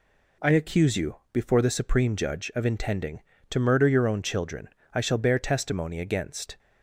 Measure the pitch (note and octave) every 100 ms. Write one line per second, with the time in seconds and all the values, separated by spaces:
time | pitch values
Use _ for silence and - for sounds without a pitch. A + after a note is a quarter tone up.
0 | _ _ _ _ D3 D#3 D3+ F3 D3+ G#2
1 | D2+ - _ - - B2 A#2+ - - C3
2 | B2 G#2+ D2 D#2+ - B2 A#2 A2+ - G2
3 | D#2+ D#2 _ _ _ C3 B2 C3 C#3 C3
4 | A#2+ G#2 - G#2 E2+ C#2+ G#1 _ _ B2+
5 | - A#2+ B2 B2+ - C#3 - G2 E2 E2+
6 | F#2 G2+ - - - - _ _